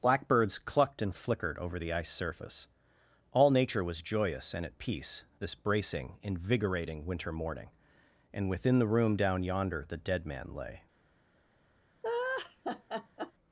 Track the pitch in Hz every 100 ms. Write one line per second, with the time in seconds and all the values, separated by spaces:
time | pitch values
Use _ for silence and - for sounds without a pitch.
0 | 123 131 - 123 107 - - - 139 -
1 | 101 - - 117 85 73 87 87 82 82
2 | 85 - 87 - - - - _ _ _
3 | _ _ _ - 143 131 131 110 87 82
4 | - 107 101 65 - 90 85 - - 76
5 | - - - _ 101 - 107 107 - 85
6 | 64 - 104 90 90 120 101 90 80 78
7 | 80 87 87 80 80 69 55 _ _ _
8 | _ _ _ 104 98 90 127 127 110 117
9 | 113 98 98 92 90 92 95 85 - 82
10 | - 90 78 67 - - 64 - _ _
11 | _ _ _ _ _ _ _ _ _ _
12 | 440 480 508 523 - _ 277 220 _ 220
13 | - - 330 _ _